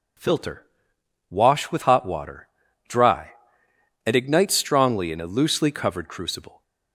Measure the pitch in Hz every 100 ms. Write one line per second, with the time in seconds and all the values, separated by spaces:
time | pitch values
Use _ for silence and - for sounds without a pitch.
0 | _ _ - 160 - 69 _ _ _ _
1 | _ _ _ 90 120 143 - 160 - -
2 | 95 82 71 71 - _ _ _ _ 120
3 | 120 73 73 - _ _ _ _ _ _
4 | - 123 131 156 190 - - 143 127 110
5 | 87 80 85 107 156 - 151 - 107 90
6 | 80 - 87 - - - _ _ _